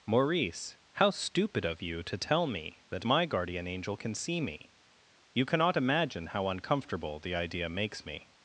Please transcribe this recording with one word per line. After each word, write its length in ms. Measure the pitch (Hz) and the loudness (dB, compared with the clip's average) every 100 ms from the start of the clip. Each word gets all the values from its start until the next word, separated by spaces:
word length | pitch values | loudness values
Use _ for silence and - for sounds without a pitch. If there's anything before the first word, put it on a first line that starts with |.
| - | 4
Maurice, 680 | 113 139 175 98 - - - _ | 4 6 2 0 -4 -12 -16 _
how 180 | - 202 | 4 4
stupid 560 | - - - 208 - 85 | 4 -2 0 2 0 -2
of 160 | 82 | -2
you 200 | 87 85 | -4 -4
to 120 | 85 101 | -4 -6
tell 300 | - 156 165 | 2 2 2
me 340 | 92 78 - _ | -2 -8 -14 _
that 180 | 92 | -4
my 220 | 113 147 170 | 2 2 2
guardian 400 | 101 87 87 90 | 0 0 -4 -4
angel 300 | 92 90 101 | -6 -4 -4
can 180 | 117 | -4
see 260 | 107 - 170 | -6 -4 -2
me. 300 | 120 76 - _ _ _ _ _ _ | -4 -6 -16 _ _ _ _ _ _
You 140 | 120 131 | 0 2
cannot 300 | 165 170 175 | 4 4 4
imagine 500 | 127 151 151 - 82 | 2 2 0 -4 -4
how 220 | 104 98 | 0 0
uncomfortable 720 | 92 - 143 - 90 80 76 | -2 0 -2 0 -4 -4 -6
the 160 | 87 | -4
idea 360 | 87 85 87 85 | -2 -2 -2 -4
makes 340 | 87 107 - | -2 -4 -6
me." 240 | 78 76 - _ | -12 -12 -14 _